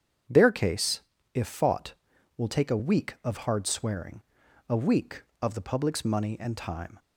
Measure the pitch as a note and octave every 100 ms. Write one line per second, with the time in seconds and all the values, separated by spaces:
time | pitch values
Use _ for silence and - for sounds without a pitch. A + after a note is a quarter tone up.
0 | _ _ _ C3 A#3+ - F#2+ F2+ - -
1 | _ _ _ B2+ G#2+ - D3 - - -
2 | _ _ _ - A#2 - C#3+ A2+ C3 G3
3 | - - B2+ G#2 - G#2+ G2 - A2+ G2
4 | - - _ _ _ _ - A2+ D#3 G3
5 | - - _ _ A#2 G#2 - C3 D3 C#3+
6 | A2+ G#2+ G#2+ A2 A#2+ A2+ - E2 E2+ -
7 | _